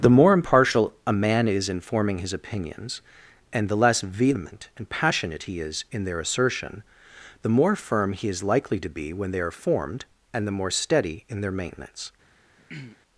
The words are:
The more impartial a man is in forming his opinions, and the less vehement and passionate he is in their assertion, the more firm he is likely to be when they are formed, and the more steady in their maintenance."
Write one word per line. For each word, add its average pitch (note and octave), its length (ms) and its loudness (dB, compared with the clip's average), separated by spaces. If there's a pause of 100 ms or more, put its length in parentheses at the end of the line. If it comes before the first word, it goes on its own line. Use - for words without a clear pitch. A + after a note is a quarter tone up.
The B2 80 8
more C#3+ 240 10
impartial B2+ 600 4 (100)
a A2+ 80 2
man A2 340 2
is G2 220 0
in F2+ 100 -4
forming G#2 400 -2
his F2+ 140 -6
opinions, F#2 680 -10 (520)
and G#2+ 160 0
the G#2 80 0
less A#2 240 4
vehement G2+ 760 -2
and - 140 -14
passionate G#2+ 540 -2
he F2+ 180 -8
is D#2 320 -8
in G#2 120 -4
their F2 160 -4
assertion, - 640 -4 (580)
the A2+ 80 0
more D#3 260 4
firm G2+ 380 -2
he G2+ 160 -4
is F2+ 120 -6
likely G#2 380 0
to E2 80 -8
be D#2 240 -8
when F#2+ 180 -6
they F#2+ 100 -4
are E2+ 100 -2
formed, G#2+ 560 -4 (260)
and G#2+ 160 -4
the G2+ 80 -4
more F#2+ 140 -4
steady G#2 580 -2
in G#2 140 -8
their G2 100 -4
maintenance." - 600 -10 (1040)